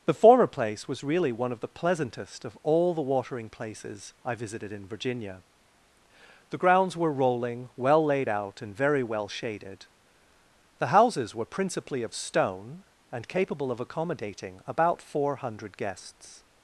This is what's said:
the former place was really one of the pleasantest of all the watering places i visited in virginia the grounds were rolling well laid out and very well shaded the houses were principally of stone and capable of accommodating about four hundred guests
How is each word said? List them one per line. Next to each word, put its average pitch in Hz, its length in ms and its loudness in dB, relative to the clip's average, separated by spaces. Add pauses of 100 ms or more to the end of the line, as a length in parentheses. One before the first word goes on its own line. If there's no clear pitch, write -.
the 165 80 2
former 226 320 10
place 107 400 -4
was 135 160 -6
really 151 280 0
one 123 200 -2
of 117 80 -6
the - 80 -6
pleasantest 151 760 -4
of 120 200 -12
all 170 320 4
the 160 80 -2
watering 127 460 -2
places 107 640 -12 (120)
i 123 80 -2
visited 110 380 -8
in 101 160 -12
virginia 107 560 -6 (1040)
the 156 80 -8
grounds 180 400 4
were 165 160 0
rolling 123 640 0
well 143 260 4
laid 139 260 0
out 104 340 -4
and 107 120 -10
very 139 300 2
well 107 240 -4
shaded 98 580 -10 (920)
the 143 100 -2
houses 156 480 4
were 110 100 -4
principally 165 560 -4
of 107 120 -6
stone 123 680 -2 (280)
and 117 160 -8
capable 156 440 -2
of 113 80 -4
accommodating 113 840 -6
about 160 360 0
four 143 360 -2
hundred 110 380 -10
guests - 680 -10 (200)